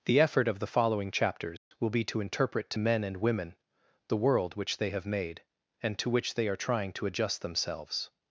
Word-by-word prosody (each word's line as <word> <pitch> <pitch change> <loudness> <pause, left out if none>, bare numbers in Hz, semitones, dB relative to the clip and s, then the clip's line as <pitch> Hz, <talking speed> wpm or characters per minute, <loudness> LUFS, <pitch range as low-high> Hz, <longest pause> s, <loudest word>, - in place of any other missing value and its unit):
The 125 +4 +6
effort 145 -5 +5
of 105 - +1
the 105 - -4
following 110 -4 +2
chapters 85 -1 -2
will 115 -2 +1
be 115 0 +2
to 110 - -1
interpret 100 - -1
to - - -1
men 115 0 +3
and 95 -1 -4
women 105 -5 0 0.5
the 110 - +1
world 110 -7 +3
which 100 -1 -2
they 105 -2 -1
have 100 -1 -4
made, 95 -5 -3 0.4
and 105 -4 -2
to - - 0
which 120 0 +1
they 115 -2 +1
are 100 -1 -1
trying 105 -7 -1
to 100 - -3
adjust 90 - -1
themselves. - - -2
105 Hz, 210 wpm, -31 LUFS, 95-115 Hz, 0.5 s, The